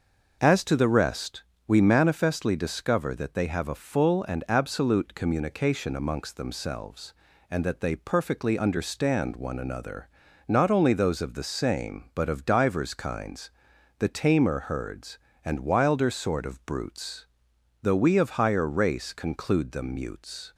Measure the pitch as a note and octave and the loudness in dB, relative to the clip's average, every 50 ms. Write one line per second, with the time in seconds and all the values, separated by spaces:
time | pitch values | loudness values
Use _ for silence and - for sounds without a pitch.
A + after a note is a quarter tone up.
0 | _ _ _ _ _ _ _ _ - C#3+ F3+ F#3+ - - D#3+ B2 B2+ A#2 A#2 A#2 | _ _ _ _ _ _ _ _ 4 6 6 4 4 0 4 4 4 6 6 6
1 | F2+ C2+ - - - - - - _ _ _ _ _ - A2 G#2+ G2 G2+ A2 C3 | 4 4 0 -4 -10 -12 -12 -16 _ _ _ _ _ 4 6 6 8 8 6 6
2 | D#3+ E3 D#3 - E3+ D#3+ D#3 - - A2+ F#2+ D2+ F2 D#2+ - - - - - - | 6 4 2 2 0 0 0 -2 -2 -2 0 0 -2 -4 -6 -6 -2 0 0 0
3 | D2 C#2 B1+ B1 C#2+ C#2 _ F2+ F2+ E2 D#2+ F2 D#2 D2+ D2 - - - - C#3+ | 0 -4 -4 -4 -6 -6 _ -4 -2 -2 -2 -4 -4 -4 -6 -8 -10 -4 0 2
4 | D3 E3 F3 F#3 - - F2 E2 - - A2 B2+ C#3 - - - C#3+ B2 A2+ G2+ | 2 2 2 0 -2 -4 -6 -6 -2 0 0 0 0 0 -2 -2 2 4 4 2
5 | - - - - F#2 E2+ E2 D#2 D2+ D2+ - - C#3 C#3+ C#3 - - D#2 C2+ C#2 | 2 -2 -6 -2 0 0 0 0 -2 -4 -4 -2 -2 -2 -2 -2 -4 -6 -4 -4
6 | C#2+ D2+ D#2 C#2+ - - - - C2 B1+ - - - E2+ C2 A1+ G#1 G1+ G#1 - | -4 -4 -4 -4 -6 -10 -12 -10 -10 -8 -8 -8 -8 -8 -8 -8 -10 -14 -16 -18
7 | - - _ _ _ _ _ _ _ _ F2 F2+ D#2+ F2+ E2 _ - E2+ D#2+ - | -20 -20 _ _ _ _ _ _ _ _ -4 -2 -2 -2 -2 _ -2 -2 -2 -4
8 | _ - - F3 E3 - D3 - - A2+ A2+ - G#2+ G#2 - D#2+ D#2+ - - _ | _ -2 -2 -2 0 -2 -6 -2 0 0 0 2 2 0 0 0 -4 -6 -6 _
9 | C#3+ C#3 C3+ G#2+ C#2 B1 A#1 A#1 B1+ B1+ B1+ B1+ C2 B1+ B1+ B1 A#1+ G#1+ G1+ G1+ | -2 0 0 0 -2 -4 -6 -8 -8 -8 -6 -6 -6 -6 -6 -8 -8 -10 -12 -12
10 | - _ _ _ _ _ _ _ _ - G#2 B2 E3 F#3 G#3+ G3 E3 C3 A2+ F2 | -14 _ _ _ _ _ _ _ _ 0 2 2 4 4 4 4 4 4 4 4
11 | G2+ F#2 E2 - E2 C2+ A#1+ C#2+ C2+ - - - D3 B2+ G2 C2+ A#1+ G#1+ G1+ G1+ | 2 2 2 -2 -6 -8 -6 -10 -8 -8 -6 -2 -2 0 0 -2 -4 -8 -10 -14
12 | - _ _ E2 E2 D2+ D#2 C#2 C#2 - G#2 A#2 C3+ C3 F2+ E2 C2+ B1+ - - | -16 _ _ -4 -2 -2 -2 -4 0 0 2 2 2 2 0 -4 -6 -6 -8 -8
13 | - C#2+ A#1 G#1+ G#1 G#1 G1+ - - - _ _ _ _ _ _ _ _ _ _ | -8 -8 -8 -8 -10 -12 -14 -14 -18 -20 _ _ _ _ _ _ _ _ _ _
14 | G#2+ G2+ _ - - D3+ D#3 D#3 C#3 F#2 D2 C2+ - - D#2+ C2+ A#1 G#1 G1+ G1+ | -4 -4 _ 0 2 4 6 6 4 4 2 -2 -4 -4 -6 -6 -6 -8 -12 -14
15 | - - - _ _ _ _ _ _ E2 D#2 C2+ C2 D2 F2+ A#2 C3+ D3 D3+ C3 | -16 -20 -20 _ _ _ _ _ _ -4 -4 -4 0 0 2 2 4 2 2 2
16 | C3+ B2+ - - - G2 E2 D2 C2+ C#2 C2 - _ - D2 B1+ A1 G1+ _ - | 0 -2 -2 -2 -4 -2 -2 -2 -4 -6 -10 -10 _ -6 -6 -6 -6 -8 _ -12
17 | - - - - - _ _ _ _ _ _ _ _ _ _ _ - G#2 F#2+ F#2+ | -12 -12 -12 -14 -18 _ _ _ _ _ _ _ _ _ _ _ 0 0 2 4
18 | A2+ E3 F#3+ G3 E3+ - - - A2+ A2 G#2 F#2+ E2 D2+ D2 F2+ G#2 F#2 C#2 A#1 | 4 4 4 4 2 2 2 0 2 2 2 2 0 0 2 2 2 2 0 -2
19 | - - - - - E2 D2+ - - - G2+ E2+ C#2+ B1+ - C#2 B1 B1+ C2 C2 | -8 -12 -12 -6 -6 -6 -6 -6 0 2 2 2 2 -2 -6 -8 -6 -6 -6 -6
20 | C2 A1+ G1+ - - - - - - - _ | -8 -8 -10 -14 -16 -16 -16 -16 -16 -16 _